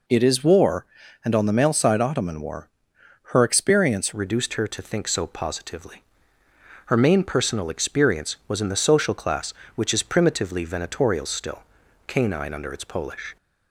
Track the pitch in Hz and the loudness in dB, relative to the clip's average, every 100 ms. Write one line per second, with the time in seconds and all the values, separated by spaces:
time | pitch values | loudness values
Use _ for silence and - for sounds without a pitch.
0 | _ 120 127 127 151 196 120 87 - _ | _ 4 4 4 4 6 4 0 -8 _
1 | - _ 120 110 104 107 151 - 120 107 | -20 _ 0 2 2 2 2 2 2 2
2 | 123 151 87 78 73 78 - _ _ _ | 0 -2 -4 -6 -8 -10 -14 _ _ _
3 | - _ - 131 120 - - 202 170 98 | -20 _ 0 2 4 2 2 2 2 0
4 | - 110 98 117 - - 107 - - 107 | -4 -6 -2 -2 -2 -4 -4 -6 -8 -6
5 | - - 82 - 80 - - 82 - - | -4 -4 -4 -6 -6 -6 -12 -14 -16 -20
6 | _ _ _ _ _ _ - - - 117 | _ _ _ _ _ _ -20 -20 0 4
7 | 135 196 185 131 - 110 82 80 - 143 | 6 4 2 -2 0 -4 -6 -4 -4 2
8 | 143 80 - - _ 101 104 98 - 151 | 2 2 -6 -12 _ -4 -2 0 4 4
9 | - 98 90 76 - - - - 110 110 | 2 -4 -4 -4 -6 -14 -12 -4 -2 -2
10 | - 175 170 - 95 90 82 87 85 - | 0 2 2 0 -6 -4 -4 -6 -6 -2
11 | 131 85 69 - - - _ _ _ _ | 0 0 -4 -8 -8 -12 _ _ _ _
12 | - 139 113 82 73 73 71 69 - 95 | -6 -2 -2 -2 -8 -8 -10 -10 -8 -8
13 | 69 - - - _ _ _ | -8 -10 -14 -18 _ _ _